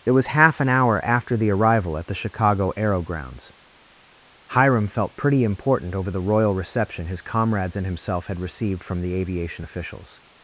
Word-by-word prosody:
It 120 - +3
was 130 0 +5
half 155 +1 +6
an 135 -2 +2
hour 125 -4 +3
after 120 0 +1
the 110 -1 +1
arrival 100 -5 +2
at 85 - -9
the - - -5
Chicago 105 -1 0
aero 105 -3 0
grounds. 75 -7 -10 0.9
Hiram 125 -4 +4
felt 100 -1 -4
pretty 140 -3 +2
important 100 -2 -1
over 95 0 -4
the 95 - -5
royal 105 +2 +2
reception 85 -2 -3
his 90 -1 -6
comrades 110 -5 -1
and 100 -2 -4
himself 90 -1 -4
had 95 -3 -7
received 90 +1 -3
from 90 -2 -6
the 90 0 -4
aviation 90 -2 -5
officials. - - -11
100 Hz, 180 wpm, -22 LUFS, 90-115 Hz, 0.9 s, half